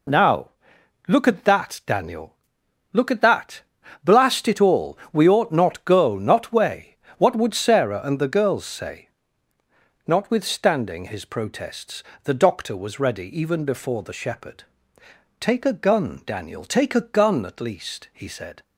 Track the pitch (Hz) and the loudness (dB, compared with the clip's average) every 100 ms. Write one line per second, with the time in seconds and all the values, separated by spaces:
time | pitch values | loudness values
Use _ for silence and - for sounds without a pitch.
0 | - 147 185 78 - _ _ _ _ _ | 0 2 4 0 -6 _ _ _ _ _
1 | - 254 262 180 - 95 - - - 104 | 0 2 2 0 2 2 -2 -12 -4 -4
2 | 87 82 80 _ _ _ _ _ _ 202 | -4 -12 -14 _ _ _ _ _ _ -2
3 | 254 240 226 - - - _ _ - - | -2 2 2 2 -4 -20 _ _ -20 -6
4 | 151 226 262 - - - 190 135 73 - | 4 6 6 0 -2 2 2 2 -2 -12
5 | - 156 165 208 226 160 180 - - 185 | -4 4 6 6 2 2 2 0 2 4
6 | 143 98 104 226 - 226 175 92 - _ | 4 0 2 2 2 0 0 -4 -16 _
7 | _ _ 220 247 233 - - 214 113 101 | _ _ 2 2 -2 0 4 4 2 -4
8 | 139 139 143 196 208 123 - - - - | -4 -2 0 0 0 -2 -8 -12 -12 -12
9 | _ _ _ _ _ _ _ _ _ _ | _ _ _ _ _ _ _ _ _ _
10 | - 175 202 226 - - 202 151 101 85 | -2 -2 0 -4 -2 0 0 0 -4 -8
11 | - 104 - 123 107 - 90 - - - | -10 -12 -8 -6 -6 -8 -12 -14 -16 -18
12 | - - - 131 185 - - 98 104 104 | -18 -10 -6 4 4 2 -10 -8 -8 -2
13 | 135 98 90 165 160 170 143 123 - 117 | -2 -2 -8 -8 -4 -4 -4 -4 -4 -6
14 | 87 - 123 - - - - _ _ _ | -6 -10 -10 -10 -14 -20 -20 _ _ _
15 | - _ _ _ - 247 277 202 190 220 | -20 _ _ _ -4 0 -2 0 2 2
16 | 123 69 - 98 82 82 - - 285 240 | 0 -8 -10 -10 -10 -14 -4 -2 0 -2
17 | - 214 214 160 92 - 117 92 - - | 0 0 2 0 -4 -8 -10 -8 -12 -14
18 | - _ 95 - 85 - _ | -18 _ -14 -12 -14 -16 _